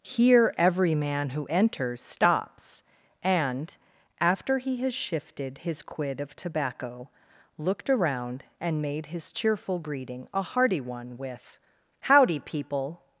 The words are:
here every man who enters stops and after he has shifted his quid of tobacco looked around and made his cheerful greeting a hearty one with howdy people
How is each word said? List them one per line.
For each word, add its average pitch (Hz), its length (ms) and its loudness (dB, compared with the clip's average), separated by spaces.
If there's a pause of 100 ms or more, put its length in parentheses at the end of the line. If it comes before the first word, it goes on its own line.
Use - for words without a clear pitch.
here 240 540 6
every 175 380 4
man 143 340 0
who 143 160 -4
enters 143 560 0
stops - 840 0 (380)
and 156 560 0 (420)
after 190 380 2
he 254 200 -4
has 247 180 -2
shifted 143 640 -6
his 165 240 -6
quid 139 360 -6
of 143 160 -8
tobacco 131 760 -6 (480)
looked 180 320 -2
around 135 560 0 (140)
and 160 220 -2
made 151 260 -4
his 160 240 -10
cheerful 202 460 -2
greeting 131 560 -8
a 196 80 -2
hearty 196 400 0
one 123 360 -10
with 127 420 -12 (420)
howdy 247 380 6
people 143 640 -6 (160)